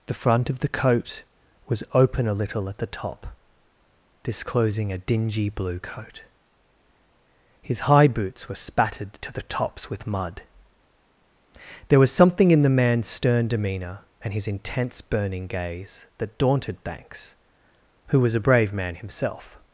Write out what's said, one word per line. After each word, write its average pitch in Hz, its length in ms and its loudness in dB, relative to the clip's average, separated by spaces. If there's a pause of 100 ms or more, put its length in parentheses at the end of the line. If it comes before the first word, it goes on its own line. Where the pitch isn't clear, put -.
The 120 60 -6
front 120 360 0
of 131 120 -4
the 147 80 -2
coat - 560 -2 (440)
was 113 240 -4
open 127 340 4
a 107 80 0
little 98 360 -4
at - 80 -12
the 113 80 -4
top, - 400 -10 (960)
disclosing 107 680 -2
a 92 60 -4
dingy 110 520 -2
blue 92 280 -6
coat. - 460 -14 (1400)
His - 200 -6
high 143 280 6
boots 104 400 -4
were 101 60 -8
spattered - 600 -4
to - 180 -14
the 104 100 -8
tops - 480 -6
with - 160 -8
mud. 95 360 -6 (1500)
There 139 100 8
was 135 100 8
something 180 400 6
in 151 120 8
the 139 80 4
man's 120 380 2
stern 120 380 2
demeanor 95 540 -4 (240)
and 107 80 -6
his 104 160 -4
intense, 120 540 -6
burning 95 440 -4
gaze 90 600 -8 (100)
that 110 220 -8
daunted 135 440 0
Banks, - 540 -14 (720)
who 139 120 4
was 117 140 2
a 117 60 0
brave 113 320 4
man 90 240 -6
himself. - 640 -8 (140)